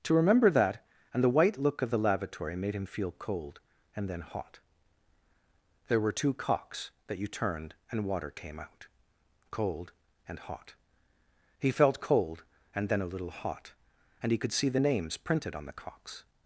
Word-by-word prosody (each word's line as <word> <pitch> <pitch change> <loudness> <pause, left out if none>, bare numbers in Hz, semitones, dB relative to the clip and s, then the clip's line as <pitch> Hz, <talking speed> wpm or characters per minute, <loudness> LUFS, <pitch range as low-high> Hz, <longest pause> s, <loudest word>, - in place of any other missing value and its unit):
To - - +2
remember 210 +8 +8
that 185 - +3 0.3
and 125 - +1
the 125 -1 +5
white 185 +7 +6
look 145 0 +1
of 130 -2 -1
the 115 -2 +1
lavatory 95 -5 -1
made 100 +3 -3
him 100 -1 -4
feel 95 -1 -4
cold 85 -9 -7 0.4
and 100 -2 -4
then 85 -2 -6
hot. - - -11 1.3
There 115 - +4
were 105 -1 +1
two 140 -2 +1
cocks - - -3 0.2
that - - -6
you 105 - -3
turned 80 -5 -4 0.2
and 110 -3 -2
water 90 -7 -3
came 75 +1 -11
out: - - -15 0.6
cold - - -3 0.4
and - - -10
hot. - - -12 0.8
He 135 -1 +2
felt 140 -1 +5
cold 80 +1 +1 0.3
and 100 0 -2
then 100 0 +1
a 95 - -4
little 90 -1 -7
hot: - - -8 0.5
and 115 - 0
he 115 - +4
could 110 0 -3
see 140 - +3
the 130 0 +2
names 110 - +1
printed 160 - -2
on 75 -1 -8
the 65 - -12
cocks. - - -13
105 Hz, 180 wpm, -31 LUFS, 90-135 Hz, 1.3 s, remember